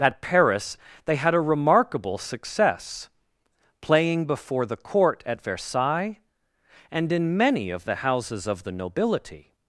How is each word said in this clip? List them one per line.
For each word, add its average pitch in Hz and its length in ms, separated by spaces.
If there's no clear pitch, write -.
At 135 180
Paris 135 580
they 160 100
had 160 200
a 170 40
remarkable 151 760
success, - 920
playing 165 440
before 135 400
the 110 100
court 185 500
at 120 160
Versailles, 147 800
and 160 220
in 170 260
many 208 320
of 90 160
the 107 100
houses 120 520
of 101 160
the 95 100
nobility. 92 800